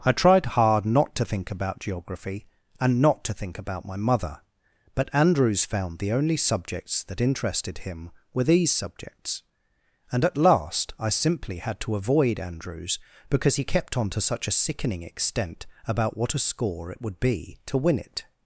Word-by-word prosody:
I 130 - +4
tried 180 -4 +4
hard 110 -2 +4
not 115 +8 +1
to 120 - 0
think 95 -2 -7
about 95 -1 -6
geography 95 +1 -9 0.3
and 125 -1 +1
not 150 -1 +3
to 110 - -3
think 95 -1 -11
about 95 -3 -9
my 95 -1 -10
mother, 115 +2 -2 0.5
but 135 - -3
Andrews 140 - +4
found 90 -5 -5
the 100 +1 -4
only 150 +7 0
subjects 110 - +2
that - - -9
interested 130 +2 -1
him 85 -3 -12 0.2
were 125 - 0
these 165 +1 +4
subjects; - - 0 0.7
and 125 +5 +1
at 175 -5 -2
last 180 +2 +3
I 110 - -4
simply 140 - +2
had 100 +4 -8
to 110 - -4
avoid 120 +4 +1
Andrews, 85 -1 -5 0.3
because 140 0 +3
he 140 - -2
kept 180 +2 -3
on 120 -5 -2
to 105 - -4
such - - +3
a - - +6
sickening 85 -2 +1
extent 85 - 0 0.2
about 110 -2 -2
what 120 +5 -1
a 145 - -2
score 90 -9 +2
it - - -15
would 110 -7 -9
be 125 -3 -3
to 135 - -2
win 150 -1 +1
it. - - -9
115 Hz, 180 wpm, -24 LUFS, 95-135 Hz, 0.7 s, a